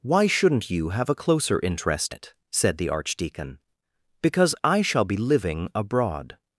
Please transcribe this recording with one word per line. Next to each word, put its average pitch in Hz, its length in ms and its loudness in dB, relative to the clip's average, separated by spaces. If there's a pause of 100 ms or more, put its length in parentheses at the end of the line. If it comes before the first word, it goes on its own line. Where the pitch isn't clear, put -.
"Why 180 220 4
shouldn't 160 460 2
you 82 180 0
have 113 200 -2
a 110 60 2
closer - 460 0
interest 82 540 -2
it?" - 240 -14 (180)
said 82 280 0
the 85 100 -2
archdeacon. 76 720 -6 (640)
"Because - 320 2 (100)
I 185 160 2
shall 131 240 0
be 98 120 -2
living 98 580 0
abroad." 104 640 -4 (220)